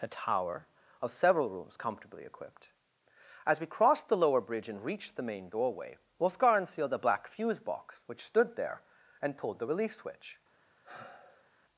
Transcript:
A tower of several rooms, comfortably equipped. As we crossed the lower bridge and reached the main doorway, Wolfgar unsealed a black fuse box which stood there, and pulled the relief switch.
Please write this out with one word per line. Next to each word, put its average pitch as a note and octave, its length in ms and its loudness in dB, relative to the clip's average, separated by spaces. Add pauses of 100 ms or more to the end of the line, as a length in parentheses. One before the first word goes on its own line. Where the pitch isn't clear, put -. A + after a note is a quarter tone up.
A - 60 -8
tower F#2 600 -2 (340)
of B2 100 -2
several E3+ 380 4
rooms, F2+ 280 -10
comfortably G2 460 -8
equipped. - 480 -16 (760)
As D#3 140 4
we D#3+ 60 -4
crossed A#3 440 4
the - 80 4
lower D3 240 6
bridge A2 280 -4
and G#2 140 -8
reached F3 320 -8
the C#3 80 -6
main G2+ 260 -6
doorway, F#2+ 480 -4 (220)
Wolfgar G#3 380 4
unsealed D#3 360 -2
a B2 40 -2
black G#2 300 2
fuse A3 320 -4
box - 460 -10
which - 200 -14
stood - 300 2
there, - 280 -6 (380)
and C#3+ 160 -4
pulled G#2 220 -6
the A#2 80 -4
relief F#3 280 -2
switch. - 460 -14 (1400)